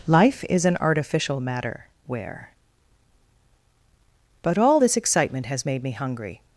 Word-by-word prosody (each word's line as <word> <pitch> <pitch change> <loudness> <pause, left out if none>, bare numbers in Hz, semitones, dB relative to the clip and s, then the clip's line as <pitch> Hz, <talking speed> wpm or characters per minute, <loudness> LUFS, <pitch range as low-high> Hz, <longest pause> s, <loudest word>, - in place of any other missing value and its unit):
Life 205 - +5
is 180 -1 +2
an 180 0 +3
artificial 155 -3 -1
matter 125 -2 -6 0.2
where. - - -10 1.9
But 170 +2 -1
all 275 +7 +6
this 245 -3 +4
excitement 140 - +1
has 135 -1 -5
made 130 -2 -3
me 135 -1 -5
hungry. 120 -7 -8
150 Hz, 130 wpm, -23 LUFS, 130-180 Hz, 1.9 s, all